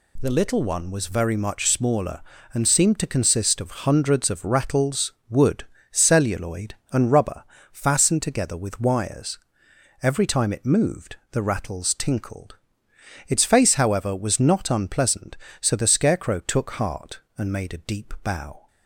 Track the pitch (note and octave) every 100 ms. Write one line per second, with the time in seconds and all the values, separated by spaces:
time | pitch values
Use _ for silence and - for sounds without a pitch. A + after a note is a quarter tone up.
0 | _ - C3 B2+ G3 A#3+ A2 F2 F2 G2
1 | - A2+ A2+ A2 G2+ - - - B2 A2+
2 | F2+ - - - - A#2+ A2+ - G3 G#3+
3 | - C3 A#2 A#2 G#2 - F#2 - C#3 D3
4 | C#3 C#3 - F#2+ F2+ C3 - C#3 C#3 C#3+
5 | - _ _ A#2+ B2+ - - - _ -
6 | - E3 B2+ E2+ F2 E2+ G#2+ - _ B2+
7 | A#2+ D3 - - - - _ - C#3+ C#3+
8 | - D#3+ - B2+ F2 F2 G2 - A#2+ B2
9 | F#2+ C2+ - - _ _ _ _ _ _
10 | B2+ C#3+ G3+ C#3 A2 G2+ A#2+ F#3+ C3+ -
11 | - - _ A#2+ G#2 G2 - F#2 F2 -
12 | - B2 - - - - _ _ _ _
13 | - - - C3 - A#3+ B3+ - A#2+ G2+
14 | G2+ F#2+ G#2+ - C3 F#3 - A#2 F#2+ -
15 | B2+ - - - - - - A2 A#2 -
16 | C#3+ F3+ - F#2 - C3 - - G2+ D2
17 | - - _ - G2 G2 F#2 E2 - G#2
18 | - - G#2+ F2 C#2+ - _ _